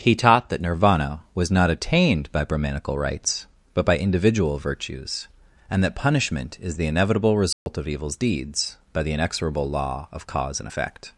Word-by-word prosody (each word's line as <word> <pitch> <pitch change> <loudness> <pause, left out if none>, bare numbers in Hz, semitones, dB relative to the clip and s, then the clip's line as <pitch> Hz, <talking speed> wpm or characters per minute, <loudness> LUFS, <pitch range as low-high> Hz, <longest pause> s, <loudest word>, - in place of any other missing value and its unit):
He 120 -2 +6
taught 115 +1 +6
that - - -3
Nirvana 85 -4 +2
was 90 -2 0
not 90 -2 +5
attained 85 - +3
by 75 - 0
Brahmanical 75 -2 -3
rites, 70 -2 -1 0.3
but - - +2
by - - +4
individual 95 -4 +2
virtues; 70 -2 -6 0.4
and 95 0 +2
that 95 - 0
punishment 125 - 0
is 85 -4 -7
the 85 -2 -1
inevitable 105 +6 +3
result 95 -4 -1
of 75 - -5
evils 75 -1 -5
deeds 75 - -2 0.2
by 80 - -1
the 80 - -3
inexorable 75 -2 -2
law 70 -1 -4
of - - -13
cause - - -3
and - - -11
effect. - - -6
80 Hz, 170 wpm, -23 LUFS, 75-100 Hz, 0.4 s, He